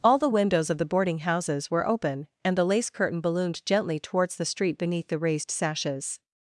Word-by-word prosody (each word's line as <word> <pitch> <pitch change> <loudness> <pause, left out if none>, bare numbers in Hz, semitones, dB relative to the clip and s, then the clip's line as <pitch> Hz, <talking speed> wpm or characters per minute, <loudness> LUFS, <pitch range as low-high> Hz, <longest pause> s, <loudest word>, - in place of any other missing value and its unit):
All 240 +4 +8
the 295 +1 +2
windows 200 - +3
of 165 - 0
the 170 - 0
boarding 180 -1 +1
houses 165 -3 -1
were 170 0 +1
open 155 -10 -1 0.2
and 185 0 +3
the 180 - +4
lace 205 +6 +2
curtain 185 -5 -1
ballooned 170 -1 -2
gently 195 -6 +1
towards 180 +3 -1
the 170 - -4
street 170 0 0
beneath 170 -1 -2
the 165 - -2
raised 155 -2 -1
sashes. 155 -4 -2
170 Hz, 205 wpm, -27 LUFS, 160-185 Hz, 0.2 s, All